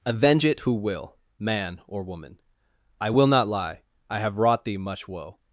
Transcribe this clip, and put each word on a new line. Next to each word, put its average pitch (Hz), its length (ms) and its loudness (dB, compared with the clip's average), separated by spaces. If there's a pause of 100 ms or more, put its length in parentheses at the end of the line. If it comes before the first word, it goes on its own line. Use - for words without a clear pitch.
Avenge 143 420 4
it 151 160 0
who 127 120 0
will, 101 420 -6 (220)
man 101 500 -4
or 101 140 -8
woman. 85 380 -14 (600)
I 110 120 -2
will 135 180 6
not 127 220 4
lie; 90 320 -4 (280)
I 110 100 -6
have 107 180 -4
wrought 113 260 4
thee 104 140 -6
much 95 320 -10
woe." 87 300 -14 (140)